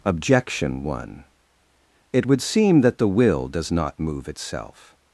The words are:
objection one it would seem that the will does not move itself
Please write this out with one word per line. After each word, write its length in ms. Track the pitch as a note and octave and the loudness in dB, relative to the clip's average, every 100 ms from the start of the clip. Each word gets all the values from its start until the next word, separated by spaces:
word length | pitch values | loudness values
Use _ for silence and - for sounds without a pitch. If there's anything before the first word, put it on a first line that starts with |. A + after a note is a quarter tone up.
objection 760 | G2+ E2 G2 B2+ - - C#2 C2 | -2 -4 2 0 0 -6 -4 -4
one 440 | C#2+ C2 A#1+ G1+ - _ _ _ _ _ _ _ _ | -6 -8 -10 -16 -20 _ _ _ _ _ _ _ _
it 140 | B2+ | -2
would 160 | A#2+ C3+ | 0 0
seem 400 | - A3 G#3 E3 | 0 2 6 6
that 160 | A#2+ - | 6 2
the 120 | A2 | 0
will 400 | F#2+ A#2+ D2 C2 | 4 4 2 -2
does 220 | E2 D#2+ | -6 -2
not 300 | E2+ D2 - | -2 -2 -4
move 300 | D#2+ C#2+ C2+ | -6 -6 -10
itself 640 | D2 - C2 A1 _ - _ _ | -12 -10 -10 -12 _ -20 _ _